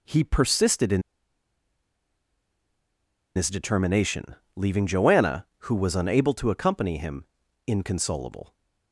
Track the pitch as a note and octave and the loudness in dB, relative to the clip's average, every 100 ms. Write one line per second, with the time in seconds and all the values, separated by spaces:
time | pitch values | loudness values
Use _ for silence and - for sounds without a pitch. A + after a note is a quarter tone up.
0 | - D#3 D3+ - C3 - A3+ - A2 F#2+ | 0 0 2 2 2 2 2 2 0 0
1 | - _ _ _ _ _ _ _ _ _ | -2 _ _ _ _ _ _ _ _ _
2 | _ _ _ _ _ _ _ _ _ _ | _ _ _ _ _ _ _ _ _ _
3 | _ _ _ F#2 F2 F#2+ - G#2 F#2 G2+ | _ _ _ -4 -2 -4 -2 0 2 2
4 | F#2+ - - - _ - G2 F#2+ G2 F#2 | 0 -4 -10 -18 _ -4 0 0 0 4
5 | B2 G3 F#2 C2+ - _ - A2 F#2+ F#2 | 6 6 4 -2 -12 _ -6 -2 0 0
6 | F2+ B2+ C#3+ C3 A#2+ F#2+ F#3+ G3 F#2+ D#2 | 0 2 0 -2 -2 0 -2 0 -4 -4
7 | D#2 C#2 - _ _ _ - G#2 - F#2 | -8 -10 -14 _ _ _ -4 -4 -2 -4
8 | - D#2 B1 - - _ _ _ _ | -2 -4 -6 -12 -20 _ _ _ _